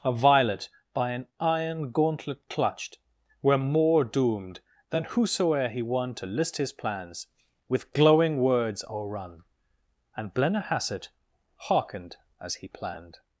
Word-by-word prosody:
A 130 - +2
violet, 125 -5 +4 0.2
by 125 0 -1
an 125 0 -6
iron 160 -3 -1
gauntlet 155 -2 -1
clutched, - - -2 0.4
Were 140 0 +5
more 155 +3 +4
doomed 110 -7 -1 0.3
than 160 0 -1
whosoe'er 165 - +1
he 125 +1 -5
won 125 +1 -2
To - - -8
list 160 +13 -2
his 140 -3 -2
plans, 90 -6 -7 0.4
with 130 0 -2
glowing 155 -1 +6
words 120 -5 +1
o'errun: 100 -5 -8 0.7
And 105 -4 -8
Blennerhassett 170 - -1 0.5
hearkened 90 -4 -2 0.2
as - - -5
he - - -14
planned. 85 0 -11
130 Hz, 125 wpm, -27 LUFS, 105-155 Hz, 0.7 s, glowing